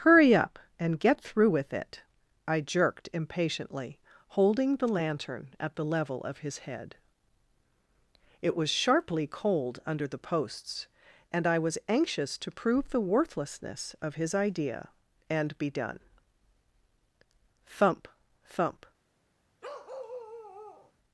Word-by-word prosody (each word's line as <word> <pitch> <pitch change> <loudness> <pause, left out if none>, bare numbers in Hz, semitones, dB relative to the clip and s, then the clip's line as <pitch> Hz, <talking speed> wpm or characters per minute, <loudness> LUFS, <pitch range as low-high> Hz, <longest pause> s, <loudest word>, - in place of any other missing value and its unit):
"Hurry 320 -6 +11
up 190 - +3 0.2
and 165 -2 0
get 270 +7 +5
through 215 0 +4
with 140 -3 0
it," - - -7 0.5
I 160 0 +2
jerked 160 +3 +1
impatiently, 155 -5 -4 0.3
holding 220 +8 +4
the 255 -1 +1
lantern 155 - -3
at 155 +1 -5
the 160 - -3
level 150 -5 -2
of 140 - -8
his 145 -2 -8
head. - - -11 1.5
It - - +1
was 155 -3 +1
sharply 180 - +3
cold 145 - -1
under 150 -2 -3
the - - -9
posts - - -4 0.4
and 175 0 0
I 165 -1 +4
was 165 0 -1
anxious 280 - +1
to - - -7
prove 255 +4 0
the 260 - +1
worthlessness 205 - -2
of 155 -2 -5
his 165 +1 -2
idea 200 -7 -1 0.4
and 155 -1 -1
be 150 -2 -1
done. 140 - -5 1.7
Thump! - - +2 0.4
thump! - - -3
165 Hz, 120 wpm, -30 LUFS, 150-215 Hz, 1.7 s, Hurry